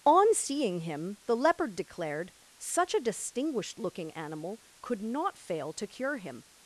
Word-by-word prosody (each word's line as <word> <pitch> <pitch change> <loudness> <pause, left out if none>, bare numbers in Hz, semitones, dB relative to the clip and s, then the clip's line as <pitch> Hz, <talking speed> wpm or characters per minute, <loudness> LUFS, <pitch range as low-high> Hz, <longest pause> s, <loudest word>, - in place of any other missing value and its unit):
On 380 +9 +10
seeing 270 - +1
him, 165 +5 -5
the 235 - +5
Leopard 320 - +4
declared 170 -2 -5 0.2
such 355 +4 +2
a - - +6
distinguished 235 - -2
looking 180 -5 -5
animal 160 +6 -8 0.2
could 245 -4 -3
not 290 - -1
fail 160 -3 -5
to 210 - -5
cure 265 +8 -3
him. - - -11
220 Hz, 155 wpm, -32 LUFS, -, 0.2 s, On